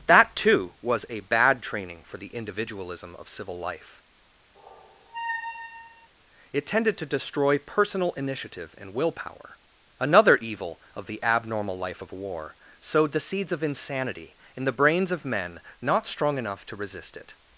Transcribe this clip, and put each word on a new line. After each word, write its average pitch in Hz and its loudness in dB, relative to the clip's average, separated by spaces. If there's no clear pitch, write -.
That, 202 8
too, 156 4
was 117 0
a 110 -6
bad 120 4
training 90 -8
for - -14
the 95 -12
individualism 98 -6
of - -14
civil 95 -8
life. 85 -8
It 143 -4
tended 214 0
to 156 -6
destroy 139 0
personal 190 0
initiative 127 -8
and 98 -14
willpower. - -4
Another 165 8
evil 98 -8
of 98 -10
the 107 -6
abnormal 110 0
life 92 -6
of 90 -12
war 90 -6
sowed 151 2
the 151 0
seeds 190 -4
of 156 -2
insanity 131 -4
in 131 -4
the 135 4
brains 156 4
of - -4
men 90 -4
not 160 0
strong 147 0
enough 104 -4
to - -10
resist 98 -8
it. - -16